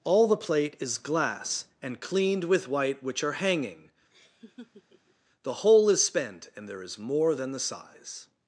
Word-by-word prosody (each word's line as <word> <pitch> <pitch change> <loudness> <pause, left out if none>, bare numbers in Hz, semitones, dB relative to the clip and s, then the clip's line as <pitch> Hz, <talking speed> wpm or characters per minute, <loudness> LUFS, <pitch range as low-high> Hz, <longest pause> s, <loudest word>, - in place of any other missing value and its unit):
All 210 +6 +5
the 215 -1 +3
plate 150 -3 -2
is 120 -3 -3
glass 155 +4 -2
and 125 -3 -10
cleaned 190 0 -1
with 185 -3 +1
white 135 0 -2
which 130 +2 -4
are 145 0 -1
hanging, 185 +3 -3 1.5
the - - -4
whole 435 -1 +8
is 390 -1 +6
spent 105 - -1
and 105 0 -15
there 95 - -11
is 90 -1 -11
more 150 +9 0
than 130 -1 -6
the 135 - -8
size. - - -8
150 Hz, 165 wpm, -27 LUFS, 130-190 Hz, 1.5 s, whole